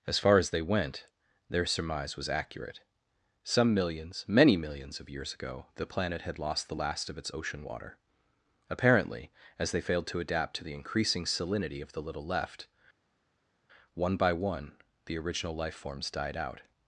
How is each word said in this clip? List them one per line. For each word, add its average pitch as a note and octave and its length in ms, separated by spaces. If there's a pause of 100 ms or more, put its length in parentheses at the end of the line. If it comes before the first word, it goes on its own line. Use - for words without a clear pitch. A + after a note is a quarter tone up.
As - 100
far G2+ 200
as F2+ 120
they E2 140
went, E2 420 (440)
their F2 160
surmise D#2 520
was C#2+ 120
accurate. - 500 (640)
Some A#2 300
millions, E2+ 540
many A2+ 300
millions C#2+ 420
of - 100
years C#2 240
ago, B1+ 340 (100)
the - 100
planet F2 360
had D#2 160
lost D2+ 320
the D#2+ 60
last D2+ 360
of D2+ 80
its - 140
ocean D2 320
water. A1 340 (720)
Apparently, A2+ 640 (260)
as F2 140
they F2 100
failed F2 260
to F2+ 120
adapt E2 380
to - 60
the D2+ 100
increasing F2 520
salinity E2+ 560
of C#2+ 120
the D#2 80
little D2 240
left, - 420 (1300)
one F2 220
by F2+ 160
one E2+ 400 (340)
the E2 120
original E2 360
life D#2+ 200
forms C#2 360
died D2 260
out. D2 260 (260)